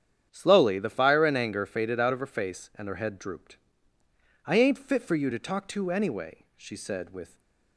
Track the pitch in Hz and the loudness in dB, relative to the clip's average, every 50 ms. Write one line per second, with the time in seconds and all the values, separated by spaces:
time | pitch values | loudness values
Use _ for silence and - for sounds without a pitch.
0 | _ _ _ _ _ _ _ - - 160 196 190 143 107 95 98 98 113 - - | _ _ _ _ _ _ _ -2 4 6 8 8 8 4 2 -2 -4 -6 -2 2
1 | 127 139 147 156 160 156 143 127 120 110 98 101 101 - - 113 113 110 120 117 | 4 4 4 4 4 2 2 0 -2 -2 -2 -4 -6 -4 -4 -4 -2 -2 0 0
2 | 120 127 131 123 135 - _ 117 101 92 90 - - - _ - 104 101 95 87 | 0 0 0 -2 -6 -6 _ -6 -4 -4 -8 -12 -18 -20 _ -12 -10 -10 -8 -6
3 | 110 110 101 95 - 101 85 76 _ _ - _ _ _ _ _ _ _ _ _ | -6 -6 -6 -8 -10 -12 -12 -12 _ _ -20 _ _ _ _ _ _ _ _ _
4 | _ _ _ _ _ _ _ _ _ - 160 220 247 277 262 - - - 277 240 | _ _ _ _ _ _ _ _ _ 0 4 4 4 4 2 -2 -4 -4 -4 -4
5 | - - - - 139 131 117 110 - - 190 196 - - - 208 196 175 175 202 | 0 -2 -2 0 0 -2 -4 -4 -6 -6 -6 -6 -6 -8 -8 -6 -4 -4 -2 -2
6 | 214 175 113 95 82 80 - _ _ _ _ _ - - 107 95 - - 104 92 | -2 -2 -4 -6 -8 -10 -14 _ _ _ _ _ -16 -14 -14 -12 -8 -8 -8 -8
7 | 90 87 95 92 85 - - _ _ _ _ _ _ _ _ | -8 -10 -12 -14 -14 -14 -18 _ _ _ _ _ _ _ _